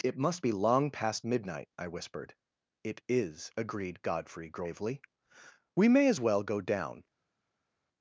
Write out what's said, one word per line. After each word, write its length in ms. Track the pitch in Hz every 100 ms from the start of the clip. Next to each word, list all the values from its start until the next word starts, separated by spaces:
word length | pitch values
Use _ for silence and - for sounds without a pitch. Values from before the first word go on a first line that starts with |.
"It 140 | - 127
must 260 | 147 175
be 120 | 123
long 380 | 101 107 127 143
past 360 | - 110 110
midnight," 460 | 117 120 95 73 - -
I 100 | 90
whispered. 460 | 82 - 76 - _ _ _ _ _
"It 160 | 110 107 -
is," 420 | 123 92 76 - -
agreed 460 | 110 107 92 85
Godfrey 480 | 104 82 80 - 82
gravely; 500 | 78 87 80 107 143 - _ _ - - _ _
"we 140 | - 226
may 180 | 262 277
as 120 | 208
well 240 | 117 104
go 180 | 104 104
down." 440 | 92 101 73 60 _ _ _ _ _ _ _ _ _ _